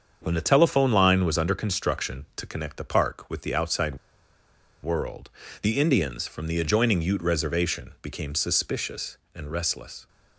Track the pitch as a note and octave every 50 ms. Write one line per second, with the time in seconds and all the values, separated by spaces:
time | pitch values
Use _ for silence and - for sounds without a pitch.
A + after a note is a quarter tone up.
0 | _ _ _ _ - E2 E2+ E2+ - - C3+ C#3+ E3 D#3+ - C#3 C#3 B2+ A2+ G2
1 | F#2+ F#2 F#2 F#2 F#2 E2 D2+ E2+ E2 F2 G2 - - G#2 - - - D#2 C#2+ -
2 | - - C2 C2+ C#2 _ _ - - - - D#2+ D#2 D2 - - C2+ - - G2+
3 | D2+ A#1 - - - _ E2 - - C2 B1+ D#2 E2 - - - D#2+ D2+ C#2 -
4 | _ _ _ _ _ _ _ _ _ _ _ _ _ _ _ _ - D#2+ E2+ D#2+
5 | C#2 A#1 G1+ - - - _ - - - - - - G#2+ A2 C3 D3 E3 C#3 -
6 | D#2+ C2+ A#1 A1+ - - - - D#2+ D#2+ E2 E2+ E2 D2+ G#2 A2 A#2+ A#2 G#2 E2+
7 | D#2+ F2 G2+ F#2+ E2+ F2 E2+ D2+ D#2 D2+ D#2+ F2 F2 F2 - - C2 C2 C#2 _
8 | - D2+ - - D#2+ C#2+ C#2+ - - E2+ - - - - C3 B2 - - C2+ -
9 | - - - _ _ _ _ - D2 D2 D#2 E2+ E2+ - - B1 A#1+ - - -
10 | - _ _ _ _ _ _